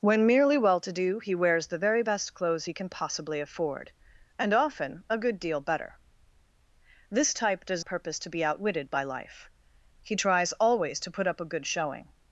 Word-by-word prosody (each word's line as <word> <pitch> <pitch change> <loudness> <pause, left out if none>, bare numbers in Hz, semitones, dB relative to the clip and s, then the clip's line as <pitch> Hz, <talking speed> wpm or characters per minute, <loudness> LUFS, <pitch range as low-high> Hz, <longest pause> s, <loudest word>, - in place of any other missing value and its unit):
When 220 +1 +5
merely 280 +5 +7
well 195 -8 +5
to 185 - -7
do 185 +3 -1
he 195 -5 -2
wears 170 -3 +3
the 175 - -5
very 215 +5 +3
best 210 -4 -1
clothes 165 -3 -1
he 170 - -5
can 190 +2 -8
possibly 155 -3 -4
afford, 145 0 -6 0.5
and 210 - +2
often 270 - 0
a 225 - +1
good 235 -2 -1
deal 165 -4 -3
better. 135 - -4 1.1
This 275 +8 +3
type 205 -5 0
does 185 -3 -3
purpose 170 -3 -6
to 180 - -9
be 165 -2 -2
outwitted 150 -2 -1
by 140 - 0
life. 130 -1 -10 0.5
He 215 - -4
tries 180 -4 +3
always 230 +3 +2
to 185 - -6
put 195 +2 -3
up 175 0 -1
a - - -5
good 160 -3 -6
showing. - - -3
185 Hz, 190 wpm, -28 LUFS, 165-210 Hz, 1.1 s, merely